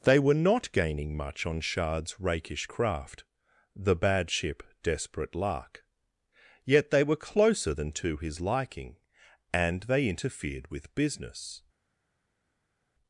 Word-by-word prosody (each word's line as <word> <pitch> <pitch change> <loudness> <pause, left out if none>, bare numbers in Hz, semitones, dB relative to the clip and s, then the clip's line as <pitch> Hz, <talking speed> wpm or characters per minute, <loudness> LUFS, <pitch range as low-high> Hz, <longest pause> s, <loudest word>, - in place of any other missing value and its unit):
They 130 +1 +9
were 145 +1 +5
not 205 +9 +3
gaining 75 -4 -1
much 70 -2 -5
on 80 -1 -3
Shard's 80 0 -2
rakish 85 -3 -3
craft, - - -3 0.5
the 95 -1 +2
bad 95 -1 +2
ship - - -2 0.2
Desperate - - -3
Lark, - - -4 0.8
yet 145 +2 +5
they 140 -2 +7
were 150 +1 -1
closer 215 0 +4
than 75 0 -4
to 80 -1 -3
his 80 +1 -7
liking, 100 - -3 0.6
and 90 +2 +2
they 130 +2 +2
interfered 70 -6 -6
with - - -12
business. 140 - -4
90 Hz, 125 wpm, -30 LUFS, -, 0.8 s, They